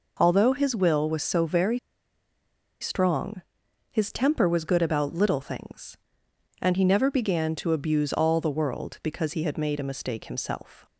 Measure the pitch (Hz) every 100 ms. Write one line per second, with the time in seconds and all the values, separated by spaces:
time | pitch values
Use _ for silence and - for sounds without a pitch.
0 | _ - 175 180 226 269 277 233 180 151
1 | 156 156 - 170 165 175 190 247 _ _
2 | _ _ _ _ _ _ _ _ - -
3 | 185 147 127 - _ _ _ _ _ -
4 | 202 - 269 302 180 170 160 175 165 151
5 | 147 165 202 139 - 135 - - - -
6 | _ _ _ _ _ _ 185 180 185 202
7 | 269 262 214 170 160 156 170 160 151 151
8 | 147 - 160 165 156 143 147 - - -
9 | 156 - 156 156 156 143 151 143 139 135
10 | - 113 - 120 - 117 - - _